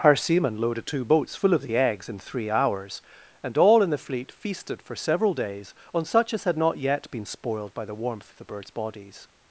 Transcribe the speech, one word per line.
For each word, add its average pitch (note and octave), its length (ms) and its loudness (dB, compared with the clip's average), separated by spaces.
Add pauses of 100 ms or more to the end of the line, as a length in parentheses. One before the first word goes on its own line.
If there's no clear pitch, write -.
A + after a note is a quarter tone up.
Our D3 120 10
seamen D3 420 0
loaded A2+ 300 -2
two C3 180 -4
boats C#3+ 300 2
full F#3+ 180 2
of D3+ 80 2
the A2 160 -2
eggs A2+ 320 0
in G#2+ 80 -8
three G#2+ 320 -6
hours, G#2 540 0 (400)
and A#2+ 120 -8
all G#3 280 8
in F3 80 0
the D3 80 -2
fleet C3 320 -6
feasted - 500 -8
for - 140 -10
several F3 400 0
days G2+ 400 -6 (180)
on E3 120 0
such A#3 280 2
as G#3+ 100 -6
had E3+ 140 0
not D#3+ 220 0
yet C#3 320 -2
been G#2+ 140 -6
spoiled G#2+ 500 -6
by A2+ 100 -6
the G2+ 80 -10
warmth A2 380 -6
of - 60 -20
the A2+ 80 -16
birds' G#2 260 -10
bodies. G#2 560 -10 (240)